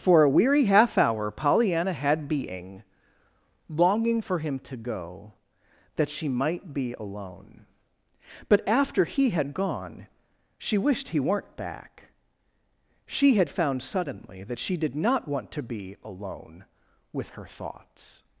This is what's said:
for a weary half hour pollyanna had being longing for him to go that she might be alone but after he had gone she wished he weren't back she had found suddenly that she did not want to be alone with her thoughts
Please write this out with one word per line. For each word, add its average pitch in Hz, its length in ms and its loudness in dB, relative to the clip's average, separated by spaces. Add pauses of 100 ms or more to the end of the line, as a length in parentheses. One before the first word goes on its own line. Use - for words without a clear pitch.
for 170 220 8
a 143 80 6
weary 254 340 4
half 220 320 6
hour 113 320 2
pollyanna 175 640 0
had 147 340 0
being 95 540 -6 (880)
longing 214 540 2
for 180 160 -2
him 147 220 -2
to - 140 -10
go 98 580 -8 (640)
that 151 140 0
she - 180 -6
might 143 460 -2
be 127 200 -2
alone 98 760 -12 (840)
but 202 180 6
after 220 380 4
he 269 240 2
had 147 240 0
gone 107 540 -4 (500)
she - 180 -2
wished 214 340 0
he 160 100 0
weren't 160 360 -2
back - 500 -10 (1000)
she 277 300 4
had 190 120 4
found 139 360 -2
suddenly 117 600 -6
that 113 140 -6
she - 180 -2
did 147 200 -2
not 220 320 0
want 135 240 -6
to 147 100 -6
be 104 420 -8
alone 92 600 -12 (480)
with 135 240 -6
her 95 80 -12
thoughts - 800 -14 (160)